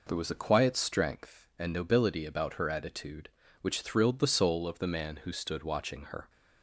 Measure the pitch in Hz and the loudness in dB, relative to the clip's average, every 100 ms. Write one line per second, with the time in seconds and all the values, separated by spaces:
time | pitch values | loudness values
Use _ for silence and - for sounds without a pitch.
0 | - 87 82 - - 110 131 123 - - | -4 -4 -2 -6 4 6 6 2 -2 0
1 | 78 - - - _ - 87 85 87 117 | 0 -2 -16 -20 _ -8 -4 -4 2 4
2 | 110 82 78 76 73 - 80 78 78 - | 4 0 -6 -2 -4 -2 -2 -2 -6 -10
3 | 73 78 - _ _ _ 95 - - 110 | -10 -12 -14 _ _ _ -4 -4 0 4
4 | 117 127 139 - 90 85 85 - 92 82 | 4 4 2 4 4 2 -2 -2 -2 -2
5 | 78 78 90 85 - 78 80 76 - 69 | -4 -6 -8 -8 -6 -6 -2 -4 -4 -10
6 | 73 - - _ _ _ | -10 -12 -12 _ _ _